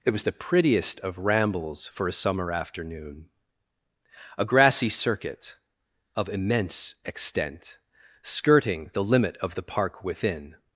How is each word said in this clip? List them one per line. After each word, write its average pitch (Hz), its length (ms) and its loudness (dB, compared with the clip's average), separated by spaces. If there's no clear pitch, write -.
It 127 80 4
was 104 120 -2
the 101 80 0
prettiest 156 680 2
of 92 180 -6
rambles 95 680 2
for - 200 -4
a 90 60 -2
summer 92 380 -2
afternoon, 80 760 -8
a 107 80 0
grassy 127 440 6
circuit, - 680 -4
of 101 120 -2
immense 101 680 -2
extent, - 720 -6
skirting 113 680 2
the 101 100 0
limit 107 340 2
of 92 160 -6
the 98 100 -8
park - 400 -4
within. 85 520 -4